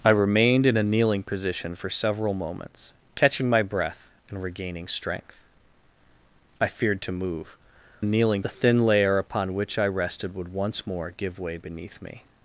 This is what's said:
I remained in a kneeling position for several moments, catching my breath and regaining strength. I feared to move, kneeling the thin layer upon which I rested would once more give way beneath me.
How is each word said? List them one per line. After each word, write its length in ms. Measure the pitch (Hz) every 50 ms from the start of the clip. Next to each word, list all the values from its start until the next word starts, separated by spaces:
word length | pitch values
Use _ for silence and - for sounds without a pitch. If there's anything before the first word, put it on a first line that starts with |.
| -
I 60 | 110
remained 560 | 110 104 101 101 104 107 117 120 127 131 135
in 120 | 135 117
a 60 | 110 104
kneeling 380 | 104 107 113 113 110 104 98
position 540 | 92 - 101 95 95 92 90 - - 87 87
for 160 | - - 95
several 420 | - - - 107 104 107 110 104 98
moments, 600 | 95 85 80 90 - - - - - - - - _ _ _ _
catching 320 | - 147 139 - - 135
my 140 | 123 117 113
breath 380 | 107 95 101 95 82 78 - - - - _ _ _ -
and 100 | 98 98
regaining 460 | 92 92 90 98 92 90 87 85 87
strength. 560 | 90 - - - - 87 - - - - - _ _ _ _ _ _ _ _ _ _ _ _ _ _ _ _ _ _ _ _ _ _ _ _
I 100 | 113 -
feared 340 | - - 120 107 101 98 -
to 80 | -
move, 440 | 92 92 95 92 85 78 78 - - _ _ - _ - - - - - 107
kneeling 380 | 104 107 110 113 110 104 98
the 60 | 98 -
thin 380 | - - - 120 120 120 117
layer 320 | 113 107 104 101 98 98 98
upon 380 | 95 _ - 110 95 95 92
which 240 | 98 104 - - 113
I 60 | 104
rested 500 | 98 95 92 87 90 - - - 92 92
would 180 | 95 87 87 90
once 300 | 98 98 104 107 - -
more 260 | 101 92 87 80 87 90 -
give 220 | 98 95 90 92
way 180 | 92 85 85 85
beneath 420 | - 87 82 82 82 85 - -
me. 260 | 95 85 - - _ _ _ _